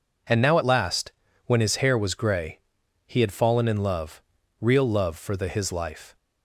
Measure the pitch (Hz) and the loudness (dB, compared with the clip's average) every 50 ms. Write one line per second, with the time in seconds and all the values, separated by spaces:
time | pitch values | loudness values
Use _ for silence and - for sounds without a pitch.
0 | _ _ _ _ _ - 120 113 120 143 160 165 120 127 127 123 98 87 - - | _ _ _ _ _ 0 2 2 4 4 4 2 4 4 2 2 2 -2 -4 -6
1 | - - _ _ _ _ _ _ _ - 123 117 110 101 - - 135 135 131 113 | -6 -10 _ _ _ _ _ _ _ 0 2 2 2 0 0 0 0 0 0 0
2 | 104 95 - - 117 107 98 87 80 80 - _ _ _ _ _ _ _ _ _ | 0 -2 -4 -2 -2 -2 -2 -2 -4 -8 -12 _ _ _ _ _ _ _ _ _
3 | _ _ - 127 113 101 - - 120 113 117 120 117 117 107 104 101 101 92 82 | _ _ 0 0 0 0 2 0 2 2 2 2 0 0 0 -2 -2 -2 -4 -4
4 | 80 78 - - _ _ _ _ _ _ _ _ 110 117 131 139 135 120 104 104 | -6 -10 -14 -20 _ _ _ _ _ _ _ _ 0 2 2 4 2 2 0 0
5 | 95 85 82 - - - 101 90 95 87 - 107 98 - 92 85 85 80 78 - | 0 -2 -4 -8 -8 -8 -6 -4 -4 -4 -4 -4 -4 -4 -4 -6 -6 -8 -10 -14
6 | - - _ _ _ _ _ _ | -20 -20 _ _ _ _ _ _